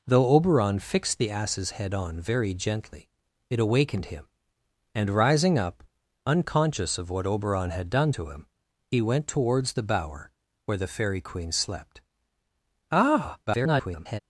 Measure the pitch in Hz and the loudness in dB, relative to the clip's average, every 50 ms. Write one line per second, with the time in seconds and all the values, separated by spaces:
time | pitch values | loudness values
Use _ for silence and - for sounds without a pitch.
0 | _ - 127 127 131 120 143 156 170 190 160 123 104 101 98 95 - - - - | _ 4 4 4 6 8 6 6 6 6 4 4 4 4 0 -2 -2 -2 -2 -2
1 | - - - - 120 107 104 104 107 104 - 98 95 - - - 104 95 98 98 | 0 -2 -2 -2 -2 -2 0 -4 -2 -2 -4 -4 -6 -6 -6 -6 -4 -2 -2 -2
2 | 92 85 82 85 85 107 117 127 113 98 92 90 - 107 107 110 - - - - | -4 -4 -6 -6 -4 -2 0 0 0 -2 -2 -2 -2 -2 -2 -2 -4 -10 -20 -20
3 | - _ _ _ _ _ _ _ _ _ 127 113 113 104 117 135 147 143 - 95 | -20 _ _ _ _ _ _ _ _ _ 0 2 2 4 4 4 2 2 0 -6
4 | 85 - 90 73 - _ _ _ _ _ _ _ _ _ _ _ _ _ _ 110 | -6 -6 -10 -12 -14 _ _ _ _ _ _ _ _ _ _ _ _ _ _ -2
5 | 104 101 101 107 110 131 156 151 165 185 175 123 95 87 - _ - - _ _ | 0 2 4 4 4 6 4 4 4 2 2 2 0 -2 -4 _ -20 -20 _ _
6 | _ _ _ _ _ 131 151 175 165 - - 156 156 156 143 - 92 85 - - | _ _ _ _ _ 0 2 2 0 2 2 2 2 2 0 -2 -4 -4 -4 -6
7 | 90 85 90 95 92 95 104 104 104 101 98 95 92 87 85 92 90 87 123 131 | -6 -4 -4 -2 0 0 -2 0 0 0 0 0 0 -2 -4 -4 -4 -2 0 2
8 | 151 156 135 - 82 76 73 76 - _ _ _ _ _ _ _ _ _ - 123 | 2 2 0 -2 -6 -10 -10 -16 -16 _ _ _ _ _ _ _ _ _ 0 0
9 | 110 110 123 147 147 - - 151 127 117 123 135 131 131 - 131 113 101 110 95 | 2 2 0 -2 -2 -2 -2 0 0 2 0 0 -2 -2 -4 -6 -2 -2 -2 -2
10 | 80 78 69 76 80 - _ _ _ _ _ _ _ - 107 92 95 - - - | -2 -6 -10 -14 -16 -18 _ _ _ _ _ _ _ -4 -4 -2 -4 -6 -2 -2
11 | 113 101 98 95 - - - 90 85 87 85 - - - 98 80 80 _ _ - | -2 -2 -2 -4 -6 -8 -10 -8 -6 -4 -4 -4 -4 -4 -6 -10 -12 _ _ -20
12 | _ _ _ _ _ _ _ _ _ _ _ _ _ _ _ _ _ _ 156 175 | _ _ _ _ _ _ _ _ _ _ _ _ _ _ _ _ _ _ 2 2
13 | 240 285 311 247 - - - _ _ - 104 117 131 160 151 135 - 95 85 80 | 4 4 2 0 0 -6 -12 _ _ -2 0 0 2 2 2 0 0 -4 -10 -10
14 | 85 - 113 107 _ | -10 -10 -10 -10 _